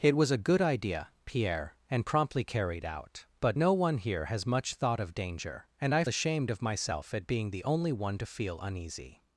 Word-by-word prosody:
"It 145 -1 +7
was 155 -2 +6
a 130 -7 +1
good 185 +2 +7
idea, 105 - 0 0.2
Pierre, 85 - -1
and 120 -3 0
promptly 150 -4 +2
carried 90 -8 -2
out. 80 -4 -9
But 145 - +2
no 175 +5 +6
one 175 -5 +3
here 105 -3 -2
has 110 -3 -3
much 125 +1 +1
thought 115 -2 +1
of 90 -5 -5
danger, 90 -4 -6
and 140 +1 +2
I 160 +2 +5
ashamed 155 -8 +1
of 110 - -4
myself 110 -3 -2
at 105 -4 -4
being 110 0 -1
the 95 -2 -7
only 160 +2 +2
one 100 -4 -3
to 115 - -5
feel 95 -9 -5
uneasy." 85 -9 -8
115 Hz, 205 wpm, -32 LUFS, 95-145 Hz, 0.2 s, It